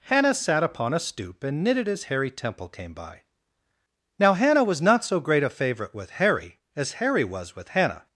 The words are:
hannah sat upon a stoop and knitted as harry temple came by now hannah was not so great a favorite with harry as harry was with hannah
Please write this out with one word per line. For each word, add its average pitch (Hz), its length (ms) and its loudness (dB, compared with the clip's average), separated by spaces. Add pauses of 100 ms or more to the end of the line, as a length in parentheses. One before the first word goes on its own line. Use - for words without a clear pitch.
hannah 277 320 2
sat 160 300 0
upon 123 300 -2
a 165 60 0
stoop - 440 -10
and 143 200 -4
knitted 240 240 0
as 202 180 -6
harry 135 260 -2
temple 107 380 -8
came 87 240 -14
by 82 280 -14 (1000)
now 196 140 6
hannah 269 300 4
was 180 180 0
not 226 240 6
so 185 140 0
great 147 240 2
a 135 60 0
favorite 117 440 -4
with 101 180 -10
harry 120 480 -2 (160)
as 143 180 -4
harry 233 300 0
was 90 320 -6
with 90 140 -14
hannah 127 360 -2 (100)